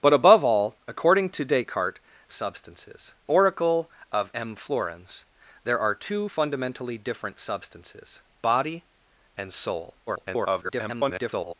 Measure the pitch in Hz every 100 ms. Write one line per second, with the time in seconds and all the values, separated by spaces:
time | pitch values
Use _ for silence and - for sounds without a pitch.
0 | 143 143 160 214 135 107 107 - - -
1 | 165 196 185 - 135 135 117 104 92 -
2 | _ - _ - 104 - - 85 - -
3 | - _ - 165 196 180 170 165 160 -
4 | - 107 104 117 113 107 - 135 90 85
5 | 92 - - _ - - 117 120 107 101
6 | - 208 208 - 147 139 127 123 123 117
7 | 107 113 101 - - 101 - 113 - -
8 | - - _ _ 117 120 147 165 _ _
9 | _ _ _ - 98 - - 87 85 _
10 | - 95 - 113 95 92 92 123 107 117
11 | 135 92 117 101 87